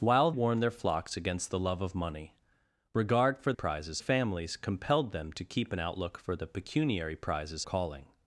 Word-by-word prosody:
While 125 +8 +7
warned 120 -4 +3
their 120 - +4
flocks 120 0 -1
against 90 -1 -2
the 95 - 0
love 90 +1 -1
of 95 -1 -3
money, 85 -4 -5 0.6
regard 120 +5 +4
for 135 - +3
prizes 80 -8 -3
families 100 -11 +1
compelled 115 - +1
them 80 -2 -6
to 90 - -7
keep 115 +5 -2
an 95 - -1
outlook 85 +1 -4
for 90 - -3
the 80 - -6
pecuniary 95 - -1
prizes 80 -1 -3
calling. 80 -8 -3
95 Hz, 175 wpm, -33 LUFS, 85-120 Hz, 0.6 s, While